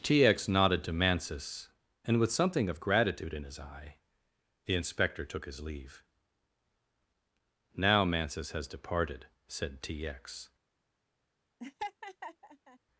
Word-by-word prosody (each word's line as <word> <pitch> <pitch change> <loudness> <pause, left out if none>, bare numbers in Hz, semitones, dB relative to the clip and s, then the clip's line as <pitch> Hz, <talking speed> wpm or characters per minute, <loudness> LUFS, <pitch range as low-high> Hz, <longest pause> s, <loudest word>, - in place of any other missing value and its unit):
T. 145 -1 +7
X. - - +5
nodded 95 -3 +4
to - - -5
Mansus 90 +1 -1 0.3
and 115 0 +3
with 115 0 +3
something 165 - +2
of 85 - -6
gratitude 80 - +1
in 75 -1 -7
his 70 +1 -13
eye 75 +1 -16 0.7
the 95 - +1
inspector 85 - -1
took - - -9
his 70 -1 -11
leave. 75 -3 -12 1.7
"Now 100 +2 +6
Mansus 80 -6 -2
has - - -6
departed," 85 -5 -4 0.2
said 70 -1 -7
T. 80 0 -7
X. 70 -2 -11
85 Hz, 115 wpm, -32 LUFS, 75-95 Hz, 1.7 s, T